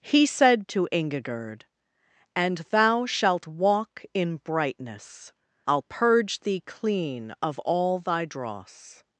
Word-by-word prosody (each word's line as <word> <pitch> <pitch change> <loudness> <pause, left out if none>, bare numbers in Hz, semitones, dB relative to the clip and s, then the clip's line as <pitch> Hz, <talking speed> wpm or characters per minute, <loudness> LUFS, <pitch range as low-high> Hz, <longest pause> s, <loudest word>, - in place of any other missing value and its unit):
He 295 0 +6
said 250 -7 +5
to 185 -4 0
Ingigerd: 120 -9 -4 0.7
"And 180 0 +1
thou 220 +2 +5
shalt 185 -8 +1
walk 200 +7 0
in 170 -3 -1
brightness; 130 - -6 0.4
I'll 145 -2 +1
purge 235 -3 +2
thee 195 -4 -3
clean 150 - -4
of 155 -3 -3
all 180 +2 0
thy 170 -2 -2
dross." 115 - -12
175 Hz, 115 wpm, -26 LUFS, 145-205 Hz, 0.7 s, He